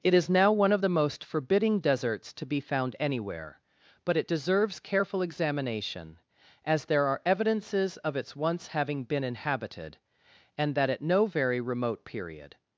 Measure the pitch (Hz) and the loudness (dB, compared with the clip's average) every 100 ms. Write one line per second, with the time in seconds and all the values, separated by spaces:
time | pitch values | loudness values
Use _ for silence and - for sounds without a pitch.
0 | 185 180 156 180 196 214 196 202 185 170 | 6 4 4 4 6 6 4 4 2 2
1 | 147 - - 160 131 196 214 208 147 131 | 0 -2 -4 -4 2 2 4 2 2 2
2 | 123 107 - - 135 143 - 135 127 - | 0 -4 -8 -12 -4 -4 -2 -2 -2 -2
3 | 143 127 101 82 78 - _ _ _ _ | -2 -2 -4 -8 -10 -16 _ _ _ _
4 | - 165 - 165 139 196 214 185 - 196 | -2 0 0 -2 2 2 0 -4 -2 -2
5 | 196 190 180 156 156 143 131 110 - 92 | 0 -2 -4 -2 -2 0 -2 -4 -6 -10
6 | 80 85 _ _ _ _ - 156 - 147 | -14 -18 _ _ _ _ 0 0 2 2
7 | 143 135 175 190 220 220 - 196 190 - | 2 0 0 2 2 0 -2 -2 -2 -2
8 | 156 139 - 139 160 175 - 156 139 143 | -4 -4 -6 -4 -2 -2 -4 -4 -2 -4
9 | 120 143 131 117 151 135 110 - 80 - | -2 -2 -2 -4 -2 -2 -4 -10 -14 -14
10 | _ _ _ - _ - 147 143 135 127 | _ _ _ -20 _ -4 -2 2 0 0
11 | 156 185 220 160 131 123 120 123 120 104 | 0 2 2 0 0 0 -2 -2 -2 -4
12 | - 113 85 78 71 - _ | -8 -8 -8 -12 -16 -20 _